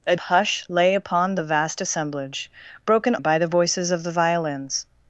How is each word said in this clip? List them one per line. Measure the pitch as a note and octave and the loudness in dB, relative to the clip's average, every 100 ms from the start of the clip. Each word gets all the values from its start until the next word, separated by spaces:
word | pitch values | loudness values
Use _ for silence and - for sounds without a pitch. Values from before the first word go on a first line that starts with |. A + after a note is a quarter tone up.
| - | 0
A | F3 | -2
hush | - F3+ G#3 - - | 2 2 2 -4 -2
lay | F3 F3+ | 2 4
upon | G3 - F3 F#3 | 2 0 0 0
the | F#3+ | -2
vast | D#3 D3+ D#3 - | 0 0 0 -4
assemblage, | G3 E3+ D3+ C#3+ C3+ C3+ - - - - | -6 -4 -4 -6 -8 -10 -14 -18 -20 -10
broken | - E4 B3 A#3 | 2 2 2 0
by | D#3 D#3+ | 2 2
the | E3+ | 2
voices | F3 E3+ - F3 | 2 2 0 -2
of | F3 | -2
the | E3+ | -2
violins. | E3+ E3+ E3+ D#3 C#3 C#3 - - _ | 0 2 2 -2 -6 -6 -8 -10 _